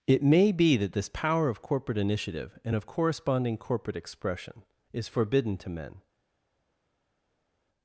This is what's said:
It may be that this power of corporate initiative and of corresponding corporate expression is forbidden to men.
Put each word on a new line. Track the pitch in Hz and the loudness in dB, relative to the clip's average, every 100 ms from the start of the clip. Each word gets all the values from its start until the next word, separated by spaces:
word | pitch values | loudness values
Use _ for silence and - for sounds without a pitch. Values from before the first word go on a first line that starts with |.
| - | 4
It | 135 | 4
may | 139 165 208 | 6 6 4
be | 170 165 123 | 4 4 4
that | 98 | 2
this | 101 - | -2 -4
power | - 156 165 151 | -4 -2 0 0
of | 104 | -4
corporate | - 135 - 107 | -4 -4 -2 -2
initiative | 101 104 - 80 64 - | 0 -2 -4 -8 -10 -10
and | 113 | -4
of | 110 - | -4 -4
corresponding | - 165 147 - 131 123 113 | -2 -2 -2 -2 -2 -2 -4
corporate | - 120 - 87 | -4 -4 -4 -8
expression | - - 101 87 - - _ _ _ | -12 -8 -6 -6 -10 -20 _ _ _
is | 117 110 | -10 -6
forbidden | 127 107 135 117 95 | -4 0 0 0 -6
to | - | -8
men. | 85 67 95 _ _ _ _ _ _ _ _ _ _ _ _ _ _ _ _ _ _ | -10 -12 -16 _ _ _ _ _ _ _ _ _ _ _ _ _ _ _ _ _ _